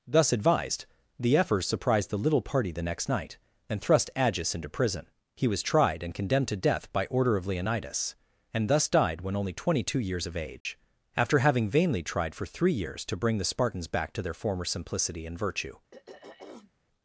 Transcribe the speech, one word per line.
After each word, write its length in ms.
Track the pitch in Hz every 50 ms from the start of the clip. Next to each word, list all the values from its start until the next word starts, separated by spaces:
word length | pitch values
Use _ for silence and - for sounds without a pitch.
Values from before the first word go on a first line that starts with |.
| _
Thus 260 | - 123 160 151 - 127
advised, 520 | 107 104 165 165 107 71 65 - - - _ _ _ _ _ _ -
the 180 | 120 120 131
ephors 300 | 170 185 - 110 95 -
surprised 420 | - 113 101 - 131 117 107 95 -
the 80 | -
little 240 | 101 110 156 156 127
party 300 | - - - 135 113 92
the 120 | 80 82 85
next 240 | 85 85 - -
night, 300 | - 135 101 76 - - _ _ _ _ _ _ _
and 120 | 110 104
thrust 280 | - - 165 143 - - -
Agis 400 | 131 131 117 90 92 82 - -
into 140 | 85 80 -
prison. 380 | - - 131 110 90 80 - _ _ _ _ _ _
He 120 | - 135
was 160 | 117 104 95 -
tried 400 | - - 156 139 95 80 85 85
and 100 | 87 82
condemned 340 | - 101 90 131 139 135 -
to 80 | 107
death 340 | 95 - 151 104 80 - -
by 140 | - 98 95
order 300 | - 127 127 127 123 110
of 100 | 95 90
Leonidas, 680 | 98 95 90 90 107 117 107 - 65 - - - - - _ _ _ _ _ _ _ -
and 160 | 113 107 104
thus 200 | 135 151 - -
died 320 | - 160 123 87 82 80
when 140 | 85 95 98
only 180 | 101 101 95 87
twenty 300 | - - 180 165 - -
two 160 | - - 135
years 280 | 113 92 90 87 85
of 100 | 90 82
age, 400 | 85 78 67 65 64 _ - - _ _ _ _ _ _ _ _
after 240 | - 120 - 151 139
having 300 | 120 151 127 123 113 101
vainly 320 | 104 151 185 175 127 90
tried 320 | 80 - - 95 82 80 -
for 120 | - 98
three 280 | - - - 165 190 165
years 320 | 110 82 67 - - -
to 120 | - 107
bring 200 | 90 117 113 110
the 80 | 104 90
Spartans 420 | - - - 127 113 - 92 82
back 240 | - - 87 80 - _
to 80 | -
their 120 | 92 85 82
former 320 | - - 107 98 90 87
simplicity 600 | - - 95 82 - - 95 - - 82 82 80
and 100 | 82 85
virtue. 400 | 87 107 95 - - - - - - _ _ - - _ - - - - - - _ - - - 226 208 190 _ _ _ _ _ _